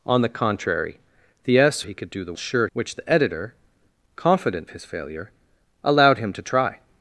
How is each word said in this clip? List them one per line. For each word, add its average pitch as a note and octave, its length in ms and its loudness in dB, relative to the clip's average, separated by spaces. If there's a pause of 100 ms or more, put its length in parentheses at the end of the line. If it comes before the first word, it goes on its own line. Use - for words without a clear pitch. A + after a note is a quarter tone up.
On B2 160 4
the A#2 80 0
contrary, F#2+ 720 -4 (440)
Thiers C3 360 4
he G2+ 120 -10
could F#2 160 -12
do F#2+ 140 -8
the E2+ 140 -10
sure, A#2 360 -2
which - 240 -6
the - 140 -12
editor, A2+ 440 0 (640)
confident A2+ 540 0
his - 140 -18
failure, D#2+ 480 -10 (520)
allowed C#3 340 6
him A2 160 -4
to G#2+ 80 -10
try. B2+ 360 -2 (240)